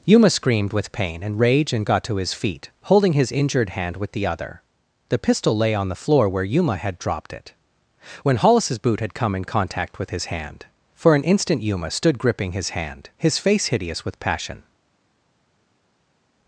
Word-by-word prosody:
Yuma 210 +1 +8
screamed 110 -9 +1
with 100 -3 -3
pain 85 -2 -5
and 105 +1 -5
rage 130 +5 +3
and 110 -3 -1
got - - +1
to 110 - -4
his 95 -3 -2
feet, - - -6
holding 195 -2 +5
his 140 -4 +2
injured 130 -5 0
hand 90 -2 -5
with 105 +1 -7
the 100 -3 -3
other. 85 -4 -6 0.5
The - - 0
pistol 245 - +1
lay 110 0 +1
on 100 -2 -2
the 90 - -5
floor 145 -7 +3
where 95 -1 -2
Yuma 150 - +1
had 100 -5 -6
dropped - - -6
it - - -16 0.7
when 135 -3 +3
Hollis's 200 - +4
boot 115 0 0
had 110 - -5
come 115 -9 -2
in 95 - -4
contact - - -4
with - - -7
his - - -4
hand. - - -9 0.3
For 160 -3 +5
an 140 - -1
instant 175 - +2
Yuma 95 -7 -3
stood 165 - +2
gripping 110 -6 -1
his 95 -3 -3
hand, 75 -5 -8
his 160 -1 +2
face 200 +1 +2
hideous 90 - -3
with - - -8
passion. - - -5
110 Hz, 190 wpm, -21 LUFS, 95-150 Hz, 0.7 s, Yuma